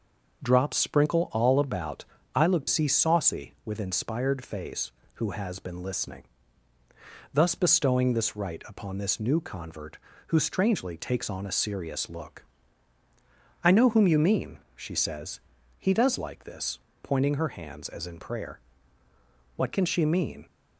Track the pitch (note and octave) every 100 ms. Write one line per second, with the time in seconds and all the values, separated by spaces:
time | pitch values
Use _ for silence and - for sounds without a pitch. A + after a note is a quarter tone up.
0 | _ _ _ _ A#2 B2+ C3+ - - D3
1 | D3+ E3+ F3 A2+ A#2+ C3+ C#3 G2 D#2 C#2+
2 | - _ _ C3 E3 F3 - - D3+ -
3 | D#3+ E3+ - E2 C#2+ _ - G#2+ F#2 -
4 | - A2+ C3 C#3 - G2+ D#2+ - - _
5 | _ - G#2+ F#2 F#2+ F#2 F#2+ F2 F#2 F#2
6 | - C2+ - _ _ _ _ _ _ -
7 | - - - C#3 F3 - C3 - C3+ B2+
8 | B2+ A#2 - G#2 F#2+ E2 - - G2+ F#2+
9 | G2+ - G#2+ D#3+ - F2+ E2 D#2+ D2+ -
10 | - - - D#3+ - - G#3+ A3+ F2+ E2
11 | - B2 - F#2+ G2 - G#2+ G2+ E2 D2
12 | - E2+ D2 - - _ _ _ _ _
13 | _ _ _ _ _ _ F3 F#3+ B3 A3+
14 | F#3+ D#3 D#3+ G3+ D2+ D2 _ - - F#2+
15 | - D2+ D2+ - _ _ _ _ - F#3+
16 | C4 - D2+ C#2+ - - - - _ _
17 | - C3+ C#3 C#3+ D#3 - D#2+ D2 - -
18 | E2 E2 - A#2 D2 - _ _ _ _
19 | _ _ _ _ _ - C3 - F#3 -
20 | D3+ F3+ C#3 C#2+ - _ _